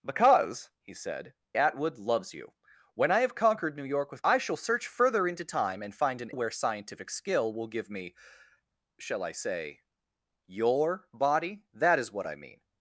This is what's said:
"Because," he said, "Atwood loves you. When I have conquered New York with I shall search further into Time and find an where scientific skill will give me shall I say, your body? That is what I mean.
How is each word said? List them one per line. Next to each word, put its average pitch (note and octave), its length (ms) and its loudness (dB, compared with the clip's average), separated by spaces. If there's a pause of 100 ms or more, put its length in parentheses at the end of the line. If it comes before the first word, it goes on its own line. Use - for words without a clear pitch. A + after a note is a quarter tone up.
"Because," E3+ 680 4 (100)
he F#3+ 140 -16
said, D#2 400 -8 (200)
"Atwood C#3+ 440 0
loves G#2 340 0
you. C#2+ 220 -16 (400)
When D3 160 2
I G#3+ 80 4
have B3+ 160 0
conquered F3 420 2
New C#3 60 -10
York C#3 280 -2
with - 120 -12
I G#3+ 140 4
shall F#3+ 220 -2
search - 280 -2
further A3+ 400 2
into F3 180 -4
Time G#2 380 -2
and G#2 120 -10
find B2+ 260 0
an A#2+ 100 -8
where A#2+ 200 -2
scientific G#2 600 -6
skill B2 440 0
will A2+ 140 -6
give A2 220 -6
me F#2 240 -10 (840)
shall G#2 260 -6
I E2+ 80 -4
say, E2 500 -6 (640)
your C3 680 0
body? D#3+ 520 0 (100)
That D#3 240 4
is A2 140 -4
what F#2+ 160 -4
I D2+ 80 -8
mean. C#2 260 -20 (180)